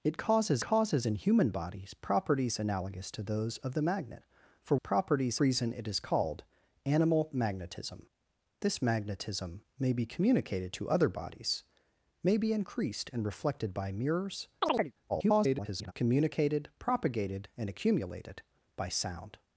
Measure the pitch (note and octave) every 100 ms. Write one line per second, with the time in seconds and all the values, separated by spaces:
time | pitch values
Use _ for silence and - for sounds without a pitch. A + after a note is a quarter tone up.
0 | D#3 - - A3 G#3+ B2+ - A3 G#3+ C#3
1 | A#2 G#2 G3 A3+ C3 F2+ E2+ F#2+ F#2+ -
2 | - G3 - C3+ B2 - G#2+ F#2+ F#2 F#2+
3 | - - G#2 G#2+ A2 - C3 C3 D#3 G3
4 | A#2 - _ _ _ _ - C#3 - G3+
5 | - C#3 C3 - C#3 B2 A#2 A2+ G#2+ G2
6 | - D3+ E2 D2 - _ _ _ C#3 D3+
7 | E3 D#3+ D#3 C3 A2+ F#2+ F2 - - F#2+
8 | - _ _ _ _ _ G3+ - A#2+ A2+
9 | G#2 G2 - G2 F2+ F2+ _ _ C3 A#2+
10 | A2+ - G#3 A3+ - F#2+ F#2 - - F3+
11 | C3+ F2 E2+ - - - _ _ _ _
12 | _ _ F3 G#3+ A3 G#3+ F#3+ - D3 -
13 | - A#2+ G#2 - D3+ - G#2+ F#2+ G2 G2
14 | C3+ E3+ G3 - - _ E4+ C#4+ C#3+ _
15 | _ - G3+ G#3+ F#3+ C3 G2+ F#2 - -
16 | A#2 C3 D#3 - D3 D3 D3 _ - B3
17 | C#3+ A#2 G2 F#2+ - - G#2 - A3 F#3
18 | F2+ F2+ - - _ _ _ - F#2 -
19 | G2 F2 G2+ - _